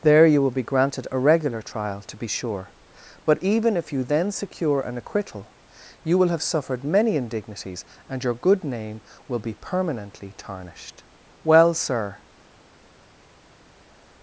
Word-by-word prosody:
There 155 +1 +8
you 150 -3 +6
will 135 -1 +2
be 130 +1 -2
granted 135 +2 0
a 130 - -1
regular 145 -4 +3
trial, 105 -2 -6
to 105 - -14
be 115 - -7
sure, 105 -3 -5 0.5
but 155 - +3
even 220 +1 +2
if 165 -2 -5
you 130 -2 -1
then 155 +9 0
secure 160 -8 -2
an 125 -1 -7
acquittal 120 - -6 0.5
you 170 +3 +2
will 185 -1 +4
have 170 -3 -2
suffered 135 -6 -2
many 205 +9 +3
indignities 105 -7 -6 0.2
and 130 -1 -6
your 125 -1 0
good 190 - +2
name 110 -6 -7 0.3
will 120 -3 -3
be 115 0 -7
permanently 105 - -5
tarnished." 95 -6 -14 0.4
"Well, 165 +1 +7
sir?" 105 -9 -2
135 Hz, 150 wpm, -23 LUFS, 110-160 Hz, 0.5 s, There